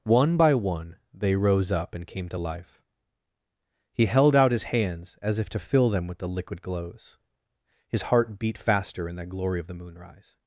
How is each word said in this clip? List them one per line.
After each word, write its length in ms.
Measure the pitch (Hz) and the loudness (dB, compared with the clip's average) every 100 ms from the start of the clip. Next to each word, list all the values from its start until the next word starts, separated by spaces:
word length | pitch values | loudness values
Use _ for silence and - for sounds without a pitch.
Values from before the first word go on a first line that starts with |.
One 320 | 110 117 147 | 4 4 4
by 200 | 170 160 | 4 4
one 400 | 135 98 82 82 - _ | 4 0 -4 -8 -16 _
they 220 | 98 101 | -4 0
rose 360 | 98 101 98 92 | 2 4 4 2
up 220 | 90 85 | -2 -2
and 140 | 87 87 | -10 -10
came 200 | 95 90 | -10 -8
to 80 | 95 | -6
life. 460 | 85 82 82 _ _ _ _ _ _ _ _ _ _ _ _ | -6 -8 -14 _ _ _ _ _ _ _ _ _ _ _ _
He 140 | - 110 | 0 2
held 280 | 123 147 | 4 6
out 160 | 139 131 | 6 4
his 120 | 120 | 2
hands, 540 | - 120 98 85 87 _ | -2 -2 -2 -4 -12 _
as 160 | 104 107 | -4 -2
if 120 | 107 | -4
to 100 | 104 | -6
fill 300 | - 139 123 | 0 2 4
them 180 | 101 87 | 0 -4
with 120 | 87 | -6
the 80 | 90 | -6
liquid 340 | 90 - 90 | -6 -6 -10
glows; 560 | 95 90 85 - - _ _ _ _ _ _ _ _ | -6 -6 -6 -12 -20 _ _ _ _ _ _ _ _
his 180 | 113 | -6
heart 340 | - 120 113 101 | 2 2 2 -4
beat 200 | 113 107 | -6 -2
faster 520 | - 101 98 - 85 | 0 0 -2 -8 -8
in 60 | 87 | -8
that 120 | 90 | -8
glory 320 | 95 92 90 | -4 -2 -2
of 80 | 85 | -6
the 60 | |
moonrise. 640 | 90 87 85 90 95 _ _ | -12 -14 -16 -20 -20 _ _